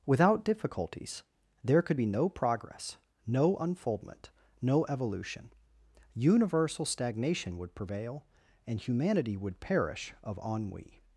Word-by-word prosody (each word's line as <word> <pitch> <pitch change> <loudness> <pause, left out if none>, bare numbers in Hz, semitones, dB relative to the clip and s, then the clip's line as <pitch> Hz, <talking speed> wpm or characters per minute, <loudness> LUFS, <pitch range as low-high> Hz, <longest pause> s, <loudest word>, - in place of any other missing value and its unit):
Without 180 +11 +6
difficulties 215 - -3 0.4
there 155 +6 +6
could 165 -5 0
be 120 -4 +1
no 130 - +2
progress, 120 - -3 0.3
no 145 +11 +4
unfoldment, 160 - -4 0.3
no 140 +6 +4
evolution; 125 -10 -5 0.6
universal 160 - +4
stagnation 120 - -1
would 90 0 -10
prevail, 110 +7 -7 0.4
and 115 -3 -3
humanity 125 - +1
would 95 -1 -7
perish - - -1
of - - -8
ennui. 110 -3 -6
130 Hz, 115 wpm, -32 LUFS, 110-165 Hz, 0.6 s, Without